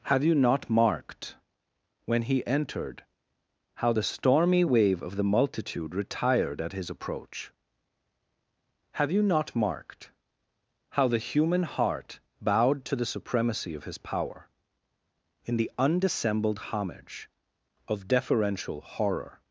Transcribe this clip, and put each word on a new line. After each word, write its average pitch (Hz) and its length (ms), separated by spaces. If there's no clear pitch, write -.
Have 135 200
you 165 120
not 131 340
marked, - 680
when 117 180
he 127 220
entered, 98 580
how 120 180
the 113 100
stormy 175 640
wave 107 380
of 90 160
the 101 60
multitude 101 720
retired 95 680
at 82 120
his 95 160
approach? - 640
Have 147 180
you 202 100
not 180 340
marked - 560
how 135 160
the 120 120
human 165 440
heart 98 560
bowed 120 440
to - 100
the 120 100
supremacy 110 680
of 73 80
his 85 140
power, - 520
in 120 120
the 113 200
undissembled 117 840
homage - 680
of 98 200
deferential 101 720
horror? - 680